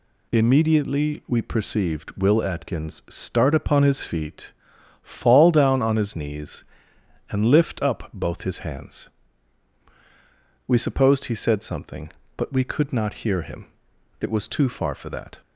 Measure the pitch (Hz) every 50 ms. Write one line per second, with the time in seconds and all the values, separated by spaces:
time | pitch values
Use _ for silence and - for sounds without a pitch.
0 | _ _ _ _ _ _ - 113 110 117 127 147 160 156 160 151 139 135 135 143
1 | 151 151 147 - _ - 127 117 107 - - 113 104 - - 110 95 85 80 78
2 | - - - - 92 98 104 110 - 92 87 82 - - - 80 78 80 - -
3 | _ - - - - - - 117 120 143 147 151 - - 151 143 143 143 139 -
4 | - - - 80 78 76 - - - - _ _ _ _ _ _ _ _ _ _
5 | _ - - - - 123 120 139 160 175 156 156 139 135 135 131 113 113 110 110
6 | 104 101 - 82 73 71 73 73 76 - - - - _ - _ _ _ _ _
7 | _ _ _ _ _ _ - 104 107 113 135 165 165 - - - 143 143 - -
8 | - - - 95 95 87 85 - - 95 90 - - 82 69 67 - - - -
9 | - - _ _ _ _ _ _ _ _ _ _ _ _ _ _ _ _ _ _
10 | _ _ _ _ _ _ _ _ _ _ _ _ _ - 127 120 - 123 - -
11 | 139 135 139 135 - - 117 - - 117 110 98 - - 90 73 - - 76 76
12 | 78 76 - - _ _ _ - 117 - - 131 127 - - - 151 - - 117
13 | 107 104 - - - 113 95 90 80 - - - - _ _ _ _ _ _ _
14 | _ _ _ _ - - 107 107 - - - - 143 123 - - 92 73 71 -
15 | - 76 71 62 50 - - - _ _ _